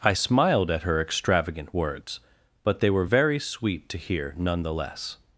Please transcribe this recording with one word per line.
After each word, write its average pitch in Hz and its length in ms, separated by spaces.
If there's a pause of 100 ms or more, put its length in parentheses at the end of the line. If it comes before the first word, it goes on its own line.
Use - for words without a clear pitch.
I 104 100
smiled 123 600
at 80 120
her 80 180
extravagant 80 720
words, 76 480 (420)
but 101 180
they 104 100
were 95 160
very 143 340
sweet 101 520
to - 80
hear, 73 380
none 87 280
the 80 100
less. - 440 (200)